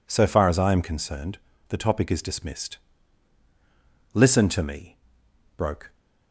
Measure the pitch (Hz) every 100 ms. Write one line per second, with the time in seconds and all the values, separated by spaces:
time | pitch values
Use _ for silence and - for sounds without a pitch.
0 | _ - 101 110 95 87 95 92 82 76
1 | - 71 76 - _ _ _ - 110 107
2 | 92 87 - - 82 65 - - _ _
3 | _ _ _ _ _ _ _ _ _ _
4 | _ 104 127 - 98 98 73 73 87 _
5 | _ _ _ _ _ - 78 78 - _
6 | _ _ _